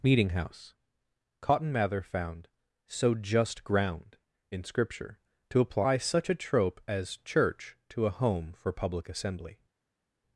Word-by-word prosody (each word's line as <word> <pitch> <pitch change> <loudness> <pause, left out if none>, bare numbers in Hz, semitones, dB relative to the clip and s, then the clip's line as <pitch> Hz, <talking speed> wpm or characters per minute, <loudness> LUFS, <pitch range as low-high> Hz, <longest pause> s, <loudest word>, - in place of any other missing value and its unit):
Meeting 125 -8 +6
house: 85 -2 -6 0.7
(Cotton 150 +2 +3
Mather 100 -5 +1
found 85 -2 -6 0.4
"so 120 -1 +3
just 110 +1 0
ground 100 -4 0 0.3
in 95 -1 -7
Scripture - - -3 0.3
to 125 - +5
apply 130 +2 +3
such 170 +8 +1
a 185 - +4
trope 95 - +1
as 95 -3 -4
'church' - - 0
to 115 - -1
a 105 - +3
home 90 -6 -1
for 95 0 -4
public 90 -2 -4
assembly.") 90 -3 -7
100 Hz, 135 wpm, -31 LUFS, 90-120 Hz, 0.7 s, Meeting